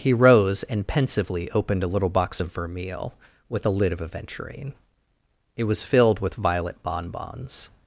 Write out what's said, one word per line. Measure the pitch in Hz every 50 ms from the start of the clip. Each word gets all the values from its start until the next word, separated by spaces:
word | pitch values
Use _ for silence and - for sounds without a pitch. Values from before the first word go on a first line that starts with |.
He | - 135 123
rose | 113 127 127 127 110 98 95 98 - -
and | - 117 104 98
pensively | - - 151 135 127 - 107 95 - 92 85 85 -
opened | - 107 101 - 104 92 92
a | 87 92
little | 101 95 90
box | 87 95 90 - - -
of | 90 87 -
vermeil | 92 85 85 87 90 90 92 90 - - - - _ - - _ _ _ _
with | 120 104 -
a | 107
lid | 98 101 101 90
of | 87 87
aventurine. | 85 80 - - - - - - - - - - 139 135 - _ _ _ _ _ _ _ _ _ _ _ _ _ _ _ _
It | - 117
was | 104 107 -
filled | - - - 127 120 113 104 98
with | 101 92 -
violet | - 98 87 87 87 85 87 - _ -
bonbons. | 87 82 87 87 90 85 85 - - - - 127 127 - - - - _ _ _